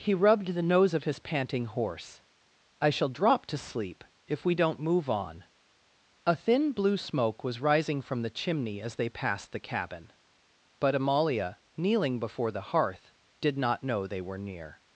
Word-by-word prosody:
He 205 -2 +3
rubbed 200 -1 +5
the 175 -1 0
nose 180 0 +6
of 155 - 0
his 150 -2 -2
panting 130 -6 -2
horse. 110 - -5 0.6
"I 150 - +6
shall 135 -3 0
drop - - +5
to 150 - -5
sleep 110 - -7 0.2
if 150 0 -4
we 175 -1 +3
don't 160 -2 +1
move 170 -5 +2
on." 95 -6 -4 0.8
A 170 +1 +5
thin 265 - +3
blue 200 -4 +2
smoke 115 - -1
was 125 -2 -4
rising 150 -1 +3
from 130 -2 -4
the 115 - -4
chimney 125 - -3
as 115 0 -7
they 115 0 -1
passed 100 -3 -3
the - - -6
cabin, - - -6 0.7
but 140 -1 +3
Amalia, 140 - +1 0.2
kneeling 175 - +1
before 115 +1 -3
the - - -8
hearth, - - 0 0.3
did 145 -2 +1
not 120 -2 0
know 105 -7 -2
they 95 - -6
were 95 +1 -8
near. 90 -6 -11
140 Hz, 175 wpm, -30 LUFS, 115-170 Hz, 0.8 s, nose